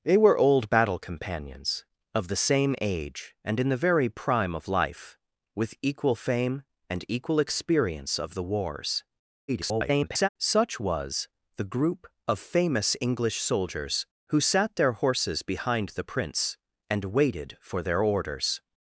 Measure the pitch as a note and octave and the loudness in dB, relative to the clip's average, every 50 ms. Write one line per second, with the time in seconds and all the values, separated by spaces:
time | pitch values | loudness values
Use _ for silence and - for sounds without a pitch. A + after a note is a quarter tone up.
0 | _ D3 F3+ G#3+ G#3+ G#3 - - B2+ C#3 C#3 C3+ A2+ - - A2+ A2+ G#2 F#2 G#2+ | _ 4 4 8 8 6 8 8 6 6 6 4 4 4 4 4 4 4 0 -4
1 | - - F2 D#2+ - - F2 D#2 D2 C#2 C2+ C#2 - - - - _ _ _ _ | -4 -8 -8 -6 -4 -6 -6 -6 -6 -8 -12 -8 -6 -6 -6 -6 _ _ _ _
2 | _ _ _ A2+ F#2+ F2 G2 - - - C#3+ C#3 C#3 C#3 C3+ - G2+ G#2 F#2 E2 | _ _ _ -2 -2 0 0 0 2 2 4 4 4 2 0 0 -2 -2 -2 -2
3 | D2 D2 - - - - _ _ _ G2 A2 A2+ B2+ C3+ C3+ B2 D3+ F3+ F3 D#3+ | -4 -6 -10 -14 -16 -16 _ _ _ -2 0 0 2 0 0 2 2 2 4 4
4 | C3 A#2 - - - - B2+ A#2 G2+ F2+ E2+ D#2+ - - G2 F#2 D#2+ C#2 D2 - | 2 0 -2 -4 -2 0 2 2 2 0 -2 -4 -4 0 0 0 0 0 -2 -12
5 | - - - _ _ _ _ _ _ _ _ G2+ A2+ - - _ - C#3 C#3 - | -16 -18 -20 _ _ _ _ _ _ _ _ -4 -4 -4 -4 _ -4 -4 -4 0
6 | - C#3 A#2 - - - B2 A#2+ B2 B2+ C3 C#3 - _ _ _ _ _ F#2 F2 | 0 0 0 0 -2 -2 -2 0 0 -2 -4 -6 -10 _ _ _ _ _ -8 -6
7 | - - G#2+ B2 - - D#3+ D3+ C#3+ - - - - - E3 D3+ A#2+ F#2 D#2+ D2 | -4 -4 -6 -4 -2 0 0 0 2 2 -2 -2 0 2 2 2 2 0 -2 -6
8 | C#2 C2+ - - D2+ D#2+ - F#2+ F2+ F2 G#2 G#2 F#2+ E2 D2 - - - - - | -6 -6 -4 -4 -4 -6 -6 -6 -4 -2 -2 -2 -2 -4 -6 -6 -6 -6 -6 -6
9 | _ _ _ _ _ _ _ _ _ - B2+ - - - G#2+ A2 - B2 C#3+ C#3+ | _ _ _ _ _ _ _ _ _ -6 -4 -4 -2 -2 -2 -2 0 2 2 0
10 | C#3+ - - - G3 G3 _ _ - - - G#3+ A#3 - - - G#2 F#2 E2 D2+ | 0 0 0 0 0 0 _ _ -2 2 2 2 2 0 -4 -4 -2 -2 -2 -2
11 | C#2 C#2 C2+ - - _ _ _ _ _ _ - G#2 F#2+ F#2+ B2 D3 E3 F#3+ - | -4 -4 -4 -6 -6 _ _ _ _ _ _ -6 -6 -4 0 0 0 0 0 -4
12 | - - _ _ _ - G#2+ - - - - E3+ F3+ F3 C3+ G#2+ G2+ - - - | -12 -20 _ _ _ -4 -4 -4 -6 0 2 2 2 4 0 0 0 0 -2 0
13 | B2 B2 B2+ A#2 A#2 A2+ - - - - B2+ G2+ F#2 F2 - D2+ D2 C#2 - - | 0 -2 0 0 0 -2 -2 -2 -2 0 0 0 0 -2 -4 -8 -4 -2 -4 -4
14 | - _ _ _ _ _ - D3+ - - - F#3+ G3+ - _ - D#3 C3 A2+ - | -4 _ _ _ _ _ 0 2 2 4 2 2 0 0 _ 2 2 2 2 2
15 | - C3+ B2+ - - G2 E2 - - - F#2+ E2+ - B2 A#2+ A2+ G2+ F2+ - - | 0 0 2 0 -2 -2 -2 -4 -4 -4 -4 -4 -2 -2 0 0 -2 -2 -4 -8
16 | F2 - - C3+ G#2 D2+ - - - - - _ _ _ _ _ _ _ G#2+ G#2 | -8 -4 -4 -4 -4 -2 -2 -2 -2 -2 -4 _ _ _ _ _ _ _ -4 -4
17 | F#2+ F#2+ G2+ C3+ D3+ C3+ F#2 D#2+ C#2+ C2+ - _ - - - F#2 D#2+ F#2 E2+ F#2 | -4 0 2 2 2 2 0 -4 -10 -10 -14 _ -12 -6 -6 -4 -2 0 0 2
18 | G#2+ G#2+ G#2 F#2+ E2+ D#2+ C#2+ C2+ - - - - _ _ _ _ | 2 2 2 0 -2 -4 -4 -2 -2 -2 -2 -4 _ _ _ _